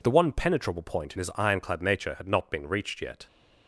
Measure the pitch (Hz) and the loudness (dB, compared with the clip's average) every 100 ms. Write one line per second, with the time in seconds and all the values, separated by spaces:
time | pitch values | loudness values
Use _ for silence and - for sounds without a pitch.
0 | 123 147 170 - 175 160 - 85 - 90 | 6 6 4 2 2 2 0 -6 -4 -4
1 | 76 98 90 - 104 95 - 85 92 98 | -4 -6 -4 0 2 2 0 -2 2 0
2 | - - 90 98 - 80 73 101 - - | -2 -8 0 0 0 -6 -2 -4 -4 -8
3 | 62 - - _ _ _ | -10 -10 -18 _ _ _